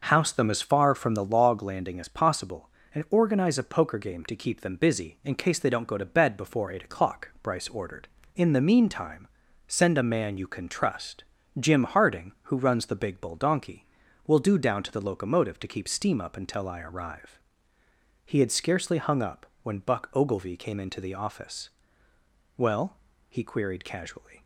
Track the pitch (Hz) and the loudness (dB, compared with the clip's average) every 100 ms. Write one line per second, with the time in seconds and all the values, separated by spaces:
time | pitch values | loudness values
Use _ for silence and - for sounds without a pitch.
0 | - 151 151 - 110 101 - 147 143 131 | 4 4 4 0 0 0 2 4 4 2
1 | 123 104 98 113 120 107 98 95 90 90 | 0 -2 2 4 4 4 -4 -6 -8 -10
2 | - - 160 151 95 82 _ _ _ 151 | -12 0 2 2 -8 -12 _ _ _ -10
3 | - 208 220 208 180 139 - - 156 110 | 2 2 4 2 0 -2 0 2 2 0
4 | 98 85 82 107 131 107 98 90 165 101 | -6 -10 -10 -6 -4 -4 -8 2 2 2
5 | 82 _ 143 131 185 160 135 120 117 101 | -6 _ -6 -2 -2 0 0 -2 -2 -6
6 | 95 165 147 101 95 120 98 92 - - | 0 4 4 0 -6 -4 -4 -8 -12 0
7 | 160 - - - 110 92 - 110 85 78 | 0 0 -16 -10 -6 -6 -8 -10 -10 -14
8 | - _ - - 175 139 151 240 220 - | -20 _ -14 0 4 4 6 6 6 0
9 | 76 - - _ _ _ _ - 175 151 | -10 -12 -20 _ _ _ _ 2 4 4
10 | 120 113 107 98 92 - 90 - - - | 2 0 -2 -6 -8 -8 -10 -2 -4 -4
11 | - - - _ _ - 139 147 120 196 | -14 -18 -20 _ _ -2 2 4 4 4
12 | 202 90 87 _ - 135 131 120 - 98 | 2 0 -14 _ -4 0 2 2 -2 -4
13 | 107 87 87 82 139 151 - 92 _ _ | -4 -6 -12 -2 0 0 -4 -18 _ _
14 | _ _ - 151 202 196 123 101 92 110 | _ _ 2 4 6 4 4 0 -4 -4
15 | 98 92 101 170 110 - - 110 - - | -4 -4 0 2 2 -4 -8 -8 -6 -2
16 | 202 135 85 - 98 110 95 87 82 90 | 0 0 -2 -10 -8 -6 -6 -8 -10 -10
17 | 82 76 - _ _ _ _ _ _ _ | -10 -12 -18 _ _ _ _ _ _ _
18 | _ _ _ 143 123 - - 175 - 165 | _ _ _ 2 2 2 0 0 0 -2
19 | - 143 104 71 - _ 117 101 - 120 | 0 0 -2 -8 -20 _ -8 -6 -2 -2
20 | - 135 143 101 92 87 - 101 95 - | 0 0 2 0 -4 -10 -8 -6 -6 -8
21 | 92 95 104 - - - - _ _ _ | -8 -6 -6 -8 -14 -14 -16 _ _ _
22 | _ _ _ _ _ - 120 107 185 _ | _ _ _ _ _ -2 0 0 -4 _
23 | _ _ _ - 110 123 101 92 - 92 | _ _ _ -8 -6 -4 -4 -6 -10 -10
24 | 82 - _ - | -12 -16 _ -20